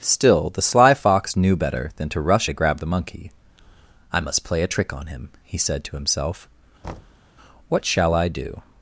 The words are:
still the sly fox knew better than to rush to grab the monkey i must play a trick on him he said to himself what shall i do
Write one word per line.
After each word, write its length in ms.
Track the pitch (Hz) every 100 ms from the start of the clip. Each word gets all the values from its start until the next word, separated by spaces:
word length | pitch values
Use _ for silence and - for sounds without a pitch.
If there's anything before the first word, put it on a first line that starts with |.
still 460 | - - 131 85 87
the 140 | -
sly 320 | - 120 127
fox 400 | 139 104 95 -
knew 200 | - 92
better 360 | 90 73 62 73 -
than 120 | 76
to 120 | 82
rush 280 | 76 107 -
to 60 |
grab 260 | 71 78 73
the 80 | 80
monkey 460 | 90 87 - 85 - - _ - - - - _
i 80 | 87
must 240 | 78 -
play 180 | - 82
a 60 | 90
trick 240 | - -
on 140 | 71 76
him 240 | 65 67 -
he 140 | _ 90
said 260 | - 73
to 140 | - 73
himself 500 | 71 - 71 - - _ _ _ - - - - _ - - - -
what 160 | 175
shall 280 | - - 85
i 140 | 85 87
do 360 | 71 64 - - _